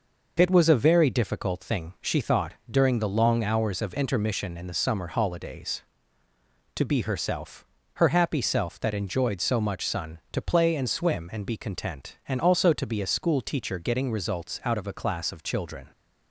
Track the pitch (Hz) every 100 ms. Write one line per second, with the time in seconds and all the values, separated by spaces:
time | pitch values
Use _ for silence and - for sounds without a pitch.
0 | _ _ _ - 175 180 156 131 139 170
1 | 147 101 107 104 101 90 - 101 82 -
2 | - 151 - 117 80 - - 123 135 120
3 | 104 104 117 117 104 113 110 95 101 143
4 | 135 123 104 - 92 85 90 85 - 104
5 | 87 - 104 87 76 76 - - _ _
6 | _ _ _ _ _ _ _ - 123 139
7 | 107 98 - 78 78 - _ _ _ -
8 | 165 170 175 147 - 123 87 - 113 101
9 | 98 131 123 98 - 120 107 95 - 95
10 | 80 82 _ - - 170 170 156 131 -
11 | 170 104 85 110 98 110 107 92 98 71
12 | - - - 127 170 180 180 151 107 110
13 | 95 - 170 143 - 123 - 90 101 120
14 | 135 110 92 90 - - 123 113 95 -
15 | 110 87 - 87 - 113 82 69 67 _
16 | _ _ _